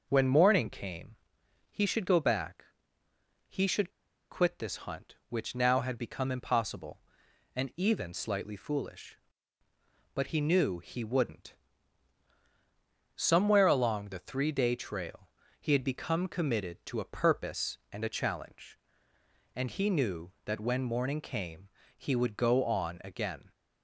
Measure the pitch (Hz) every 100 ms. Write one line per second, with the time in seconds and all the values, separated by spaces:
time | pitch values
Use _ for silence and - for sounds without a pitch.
0 | _ 135 131 143 190 196 113 - 98 85
1 | 98 113 _ _ _ _ _ - 202 226
2 | 185 175 139 104 85 - - _ _ _
3 | _ _ _ _ _ - 190 - 185 _
4 | _ _ _ - 175 _ 104 - - 85
5 | - - _ 117 - 123 123 131 127 120
6 | 117 - 131 127 - 120 113 90 78 -
7 | _ _ _ _ _ - 135 - 196 180
8 | 87 90 - 101 98 104 - 147 104 -
9 | - - _ _ _ _ _ _ _ _
10 | _ - 135 156 147 180 127 87 - 123
11 | 107 127 - - - _ _ _ _ _
12 | _ _ _ _ _ _ _ _ _ _
13 | _ - - 170 208 202 190 135 120 107
14 | 101 95 - 135 151 143 123 123 - 101
15 | 85 - - _ _ _ - 139 131 127
16 | - 165 180 - 156 113 92 85 - 113
17 | 95 - 170 - 82 78 - - _ 107
18 | 110 - 120 85 - - - - _ _
19 | _ _ _ _ _ - 127 - 202 175
20 | 117 85 87 _ - 107 110 127 127 120
21 | 127 151 - 117 90 80 98 _ - _
22 | - 127 120 107 120 127 117 104 85 87
23 | 98 - 101 73 95 _ _ _